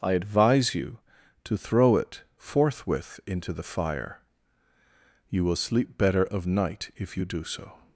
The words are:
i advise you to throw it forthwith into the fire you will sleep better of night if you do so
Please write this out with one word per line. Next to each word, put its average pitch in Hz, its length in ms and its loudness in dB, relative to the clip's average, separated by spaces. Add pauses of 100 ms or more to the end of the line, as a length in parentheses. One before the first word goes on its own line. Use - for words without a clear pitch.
i 95 120 0
advise 104 600 4
you 87 260 -6 (440)
to 107 140 -2
throw 120 380 4
it - 280 -4 (140)
forthwith - 880 -2
into 90 260 -4
the 82 100 -8
fire 78 580 -6 (1080)
you 92 140 0
will 87 120 2
sleep - 420 -2
better 95 260 4
of 92 240 -4
night 90 480 -2
if - 200 -10
you 95 100 -4
do 87 180 -8
so - 380 -14 (140)